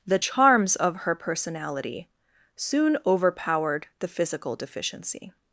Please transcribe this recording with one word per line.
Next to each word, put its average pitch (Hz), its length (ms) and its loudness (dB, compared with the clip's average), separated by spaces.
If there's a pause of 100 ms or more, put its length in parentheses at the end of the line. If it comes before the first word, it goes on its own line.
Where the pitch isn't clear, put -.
The 185 140 2
charms 240 580 4
of 175 220 0
her 170 180 -2
personality 156 920 -6 (460)
soon 302 500 2
overpowered 165 800 0 (120)
the 185 80 -6
physical 156 480 -2
deficiency. - 800 -8 (200)